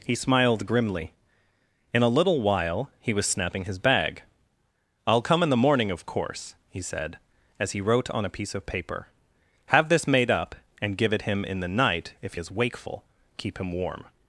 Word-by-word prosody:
He 125 - 0
smiled 120 -5 +3
grimly. 100 -7 -1 0.8
In 115 +1 +4
a 120 - +6
little 165 +4 +3
while 100 +4 0
he 120 - -1
was 100 -1 0
snapping 95 -2 -1
his 100 -3 -7
bag. - - +2 0.8
'I'll 115 +2 +4
come 170 0 +3
in 170 - +3
the 130 - +3
morning, 120 -5 +4
of 85 - -7
course,' - - -6
he - - -10
said, - - -6 0.4
as - - -1
he 105 - -4
wrote 115 +4 +1
on 110 - -2
a - - -3
piece 100 +2 -8
of 100 - -8
paper. - - -7 0.6
'Have 155 0 +6
this 165 -2 +3
made 130 -3 +4
up, - - 0 0.3
and 100 -2 -2
give 110 0 +1
it 105 - 0
him 100 -2 -2
in 95 -1 -6
the 90 - -4
night 100 -5 +1
if - - -10
is 85 +1 -8
wakeful. 120 +5 -4 0.3
Keep - - -8
him 95 -2 -5
warm. 90 0 -6
110 Hz, 195 wpm, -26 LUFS, 95-125 Hz, 0.8 s, a